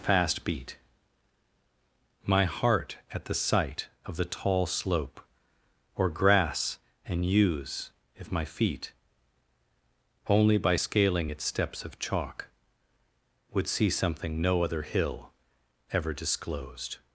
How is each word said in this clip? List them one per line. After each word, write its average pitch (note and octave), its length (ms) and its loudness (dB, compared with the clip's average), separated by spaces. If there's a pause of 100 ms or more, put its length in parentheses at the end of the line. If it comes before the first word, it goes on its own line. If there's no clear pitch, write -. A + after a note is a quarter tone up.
Fast F2+ 420 2
beat C#2+ 340 -6 (1500)
My G2 200 4
heart F2+ 520 0 (160)
at - 120 -6
the - 100 -2
sight D#2 540 0 (140)
of E2+ 140 -8
the F2 80 0
tall F#2 400 0
slope E2+ 560 -4 (760)
Or F#2 140 2
grass F2+ 720 2 (260)
and F2 180 0
yews, F2+ 680 2 (240)
if - 160 -12
my E2 120 0
feet D#2 500 -4 (1300)
Only G#2+ 320 4
by F2+ 180 2
scaling F2+ 580 2
its D2 160 -8
steps - 380 -4
of - 160 -12
chalk - 500 -6 (1000)
Would G2 160 -2
see - 220 0
something E2 500 -2
no F2+ 240 2
other E2 200 0
hill D2 500 -4 (600)
Ever D#2+ 200 -2
disclosed. - 880 -8 (160)